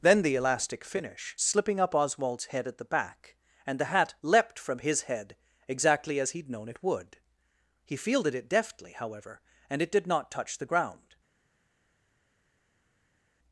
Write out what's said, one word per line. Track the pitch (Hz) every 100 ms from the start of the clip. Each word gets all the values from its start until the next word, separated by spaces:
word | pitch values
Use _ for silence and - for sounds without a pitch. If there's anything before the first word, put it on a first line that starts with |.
Then | 165 208
the | 160
elastic | 131 131 127 - 120
finish | - 127 117 - - -
slipping | - 202 202 196
up | 180
Oswald's | 151 143 - 131 123 -
head | 135 123
at | -
the | 117
back, | 156 90 - - _ _ _ -
and | 135
the | 143
hat | 190 160 -
leapt | 151 220 220 -
from | - 123
his | 135 151
head | - 117 101 - _ _ -
exactly | 131 151 147 156 139
as | 131
he'd | 170 143
known | 113 110
it | 113
would. | 185 117 90 - _ _ _ _ _ _
He | _ 139
fielded | 214 269 151
it | 127 120
deftly, | 202 220 - 80
however, | - 117 107 104 107 _ _ _
and | 139
it | 165
did | 202
not | 175 160 -
touch | 139 117 -
the |
ground. | 135 170 131 - _ _ _ _ _ _ _ _ _ _ _ _ _ _ _ _ _ _ _ _ _ _ _ _ _